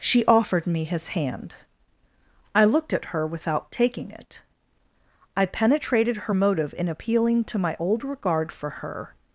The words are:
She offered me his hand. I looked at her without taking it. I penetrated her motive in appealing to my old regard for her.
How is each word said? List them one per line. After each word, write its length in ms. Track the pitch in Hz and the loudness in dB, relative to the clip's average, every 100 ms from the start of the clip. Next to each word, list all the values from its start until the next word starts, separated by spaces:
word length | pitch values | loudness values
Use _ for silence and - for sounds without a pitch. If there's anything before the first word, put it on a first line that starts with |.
She 220 | - 240 | 4 4
offered 400 | - 226 220 175 | 6 4 4 -2
me 180 | 170 165 | 0 -2
his 260 | 160 170 - | -2 -4 -4
hand. 480 | 185 139 - - - _ _ _ _ _ _ _ _ _ | -2 -4 -4 -12 -16 _ _ _ _ _ _ _ _ _
I 100 | 208 | 4
looked 260 | 214 285 - | 4 4 0
at 140 | 190 - | -4 -2
her 140 | 160 156 | -4 -4
without 440 | 165 - 156 - | -4 -2 -2 -4
taking 380 | - 240 - 190 | -2 0 0 -12
it. 320 | - - - _ _ _ _ _ _ _ _ _ - | -14 -18 -20 _ _ _ _ _ _ _ _ _ -2
I 80 | |
penetrated 720 | 190 - 226 302 - 233 226 214 | -2 2 2 2 2 0 0 -2
her 160 | - | -2
motive 420 | 190 202 185 151 - | 2 2 2 -2 -4
in 100 | 180 | -4
appealing 560 | 160 - 233 233 233 | -4 -2 0 2 0
to 140 | 220 214 | 0 -2
my 180 | 180 - | -2 -2
old 260 | 175 220 | -2 -2
regard 480 | 269 277 190 160 160 | -2 -4 -2 0 -2
for 160 | - 147 | -6 -10
her. 480 | - 151 - - _ _ | -8 -10 -10 -12 _ _